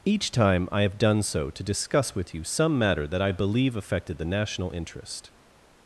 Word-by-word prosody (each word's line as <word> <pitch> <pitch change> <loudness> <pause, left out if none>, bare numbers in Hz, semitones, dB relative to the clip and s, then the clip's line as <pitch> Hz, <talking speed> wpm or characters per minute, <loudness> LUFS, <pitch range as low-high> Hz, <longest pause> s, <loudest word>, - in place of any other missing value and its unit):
Each 200 +1 +1
time 95 -7 +4
I 100 - +1
have 100 0 +1
done 105 -1 +4
so 100 - -2
to - - -11
discuss - - 0
with - - -6
you 80 -1 -8
some 160 - +2
matter 90 -9 +2
that 90 +5 -2
I 100 0 +2
believe 110 +7 +1
affected 100 -1 -5
the 80 - -6
national 95 0 -2
interest. 85 -2 -10
100 Hz, 195 wpm, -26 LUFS, 90-110 Hz, -, time